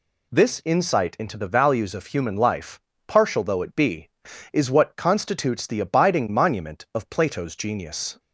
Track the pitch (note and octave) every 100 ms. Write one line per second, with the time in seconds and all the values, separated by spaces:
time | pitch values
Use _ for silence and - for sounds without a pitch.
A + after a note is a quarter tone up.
0 | _ _ _ - B3 - D#3+ E3+ F3 A2
1 | F2+ - A2 G#2 G2 A#2 C#3+ B2+ G2+ G2
2 | - C#3+ B2 G2 A#2 D#2 - - _ _
3 | - G#3+ G#3+ B2 G2 F#2+ E2 - C#3+ D#2+
4 | - _ - - - - B2+ C#3+ C#3+ -
5 | E3 G#3 - F#3+ C3+ A#2+ - A2 G2 B2+
6 | F3+ F3 A2 G#2+ E3+ A2 D#2 D#2+ - A2+
7 | - - D#3+ - E2+ - G#2 G#2 D#2+ -
8 | - - _